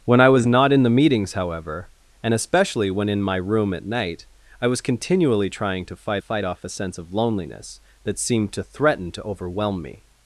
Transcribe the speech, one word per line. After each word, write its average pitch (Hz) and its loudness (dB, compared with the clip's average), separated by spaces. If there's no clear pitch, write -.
When 120 4
I 131 8
was 127 6
not 131 4
in 139 6
the 123 4
meetings, 120 2
however, 82 -6
and 113 0
especially 113 0
when 101 -2
in 101 0
my 95 -2
room 101 0
at 87 -6
night, 98 -6
I 123 -2
was 123 0
continually 123 2
trying 92 -4
to 92 -12
fight 101 -4
fight 104 -4
off 90 -6
a 92 -12
sense 92 -8
of 85 -14
loneliness 98 -4
that 104 -4
seemed 107 0
to 101 -8
threaten 135 -2
to - -14
overwhelm 98 -4
me. - -16